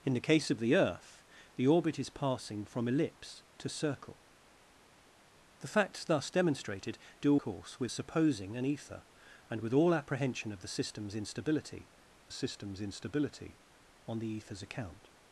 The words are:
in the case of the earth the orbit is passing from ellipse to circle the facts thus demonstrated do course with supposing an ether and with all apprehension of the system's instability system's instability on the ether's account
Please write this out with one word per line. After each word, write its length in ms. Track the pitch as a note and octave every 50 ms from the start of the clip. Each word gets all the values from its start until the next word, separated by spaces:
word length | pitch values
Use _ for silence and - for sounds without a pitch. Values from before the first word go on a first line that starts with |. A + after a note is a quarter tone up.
| -
in 100 | C#3 C3
the 140 | A#2+ -
case 220 | - D#3+ D#3 - -
of 80 | D3
the 180 | G#2 A2+ A2+ D3
earth 480 | F#3+ D3+ G2+ E2+ - - - - - - - - - - - -
the 120 | - B2+
orbit 320 | C3+ D#3+ F3 D3+ D#3+ C#3 -
is 100 | B2+ -
passing 560 | - - C#3+ C3+ C3 A#2 - - A2 G#2 G2+
from 240 | - - B2 A#2+
ellipse 560 | A#2+ B2 D3 D#3+ - - - - - - - - - -
to 100 | - -
circle 540 | C#3 - - - D3+ C3 - - - - - - - - - - - - - - - - - - - - - - - - - - - - - - - - -
the 80 | -
facts 380 | C#3 - G#3+ G3 - - - -
thus 240 | - E3 C#3 - -
demonstrated 680 | - F#3 F#3 E3+ C#3 - - - G2+ F#2+ - A#2+ G#2+ - - - - -
do 160 | - C#3+ D3
course 420 | C#3+ - B2 G2+ F2+ F2+ - - -
with 120 | B2+ A2
supposing 680 | - - - - - E3 D#3+ D#3 C3 G2 F#2+ F#2+ A2
an 100 | B2 B2
ether 380 | C#3 D3 C3+ - - G2 F#2 - - - - - - - - - -
and 80 | A#2 A2
with 140 | A2 A2+
all 200 | B2 C#3+ E3 F3
apprehension 600 | E3+ D3+ C#3 - D3 A#2+ C#3+ B2+ A#2 - - A2
of 80 | G#2 G2
the 80 | - G#2+
system's 460 | - - C3 - - G#2+ G#2 G2+ G2+
instability 760 | A2+ G#2 - - - G#2+ D3+ D#3 C#3 - - - F2+ - - - - - - - - - -
system's 480 | - - - - - - G#2 G2+ G2 F#2
instability 800 | G#2+ G2+ F#2+ - - A2+ - D3+ D3 A#2+ - - F#2+ F2 - - - - - - - - - - -
on 100 | - A2+
the 100 | A2+ A2+
ether's 360 | A2 A2 G#2+ - - G#2+ F#2+ G2
account 460 | - - - A#2 F2 D#2+ - - - - - - -